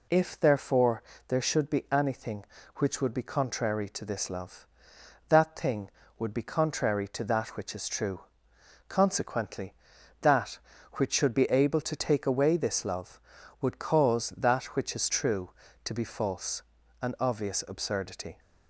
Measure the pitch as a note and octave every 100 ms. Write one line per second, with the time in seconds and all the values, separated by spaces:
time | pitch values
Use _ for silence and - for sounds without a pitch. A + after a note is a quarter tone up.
0 | _ F3+ F3+ - D#3 C#3+ - C3 B2 A2+
1 | - - - B2+ - D#3+ C#3+ D3 - C#3
2 | C#3+ B2 - G#2 - - - - C#3+ -
3 | C3 A#2+ - - C3+ - A2+ G#2+ G2+ -
4 | G#2 G2 - F2+ F#2 - _ _ - -
5 | - - _ D#3 D#3+ - D3+ G#2+ G2 _
6 | - _ A2+ A2+ - - D#3 - A#2+ G#2
7 | G2+ - G#2+ A2 A2 - - G2+ - -
8 | G#2 F#2 - _ _ _ - - _ -
9 | G3 - - A#2+ G#2 - F#2+ _ _ -
10 | - _ D3+ C3+ - - _ - - -
11 | C3+ - C#3 A#2 B2+ C3 C#3+ D#3 - D3+
12 | - D3 - B2+ C#3+ E3+ A#2 - G#2 F2+
13 | F#2 - _ - - _ - - - D#3+
14 | C3+ A#2 - - B2 B2+ - - - A2+
15 | - - C3+ G2+ F2+ _ - _ - A#2
16 | A2 - G#2 F#2 - - _ _ _ _
17 | B2 - B2+ A2 G2+ F#2+ - G2 - G2+
18 | F#2 - E2 - _ _